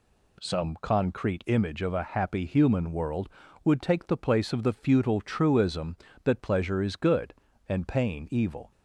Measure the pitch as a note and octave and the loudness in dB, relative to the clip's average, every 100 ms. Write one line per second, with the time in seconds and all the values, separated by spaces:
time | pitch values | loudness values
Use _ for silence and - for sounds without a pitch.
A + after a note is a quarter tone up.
0 | _ _ _ _ - F#2 E2 D#2+ - G#2 | _ _ _ _ -4 -2 -2 -6 0 2
1 | F#2 - A2 F2+ - A#2 F#2 D#2 F#2 F2+ | 2 -2 -4 -2 0 2 0 -2 -4 -2
2 | E2+ G#2+ F#2+ G2 E2+ C#3 D3 G2 E2 E2 | -4 -4 -2 -2 0 4 4 4 0 -4
3 | D#2+ D#2+ G2+ - - - E3 D3 - F3 | -4 -4 -8 -14 -20 -4 0 0 0 -2
4 | - E3 - A2+ G#2+ B2 A#2+ A2+ - C3 | -2 -4 2 0 2 -2 -2 -2 2 2
5 | B2 G#2+ - - D#3+ C3 G2 D#2+ D#2+ E2+ | 4 -2 -4 0 2 4 2 0 -8 -10
6 | - - - A#2+ - F#2+ F2+ F#2+ G2 - | -18 -4 -2 -2 0 0 2 0 -2 0
7 | E3 D3 - - _ _ - F#2+ F2 C3+ | 0 0 -2 -16 _ _ -4 -4 -2 -2
8 | B2 D2+ E2 A#2+ G#2+ D2+ - _ | -2 -4 -4 -2 -2 -4 -16 _